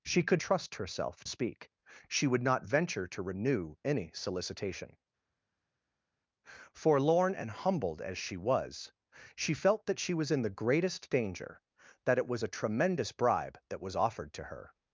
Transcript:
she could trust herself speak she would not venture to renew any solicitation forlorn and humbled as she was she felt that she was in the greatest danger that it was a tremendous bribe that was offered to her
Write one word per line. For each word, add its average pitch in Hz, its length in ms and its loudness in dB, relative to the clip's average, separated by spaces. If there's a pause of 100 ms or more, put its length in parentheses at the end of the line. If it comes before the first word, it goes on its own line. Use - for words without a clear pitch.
she - 200 2
could 175 180 4
trust - 380 -2
herself - 500 -6
speak - 440 -6 (400)
she - 180 0
would 123 140 4
not 127 240 2
venture 110 420 0
to - 140 -8
renew 92 600 -2
any 127 320 -2
solicitation 92 840 -6 (1400)
forlorn 160 920 4
and - 160 -6
humbled 104 520 0
as 92 180 -6
she - 180 -8
was 87 540 0 (460)
she - 180 -2
felt 202 320 2
that 196 140 -2
she 180 140 -2
was 160 180 0
in 135 100 2
the 107 80 0
greatest 143 580 0
danger 110 540 -2 (440)
that 127 120 4
it 123 80 0
was 120 160 -2
a 107 60 -2
tremendous 127 640 0
bribe 95 440 0 (120)
that 87 120 -8
was 95 140 -6
offered 85 380 0
to - 180 -12
her 53 240 -14 (180)